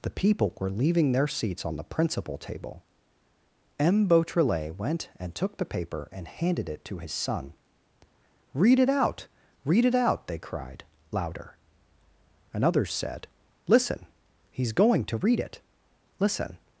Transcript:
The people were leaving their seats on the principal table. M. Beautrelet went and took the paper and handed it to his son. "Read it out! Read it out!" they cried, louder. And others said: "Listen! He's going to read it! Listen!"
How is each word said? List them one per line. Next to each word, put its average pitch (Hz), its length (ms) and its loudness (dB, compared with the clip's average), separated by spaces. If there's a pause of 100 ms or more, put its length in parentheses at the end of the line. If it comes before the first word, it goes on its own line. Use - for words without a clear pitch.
The - 80 -4
people 190 500 2
were 95 100 0
leaving 147 420 2
their 131 160 2
seats - 380 -4
on 80 100 -2
the 76 80 -6
principal 78 540 -2
table. - 460 -10 (960)
M. 196 280 2
Beautrelet 120 680 2
went 131 400 -4
and 87 160 -6
took - 240 -4
the - 80 -2
paper 80 460 -6
and 92 160 -10
handed 156 420 -2
it 76 160 -8
to 92 140 -8
his 82 120 -8
son. 73 420 -6 (1000)
"Read 226 260 6
it 254 100 4
out! - 380 0 (380)
Read 196 200 4
it 247 100 4
out!" 233 320 2
they 85 100 -4
cried, 67 460 -8 (280)
louder. 85 460 -6 (960)
And 107 100 0
others 147 300 2
said: - 340 -6 (400)
"Listen! - 380 2 (440)
He's 120 240 -4
going 196 320 4
to 117 120 -4
read 202 220 2
it! - 220 -8 (580)
Listen!" - 380 -2 (240)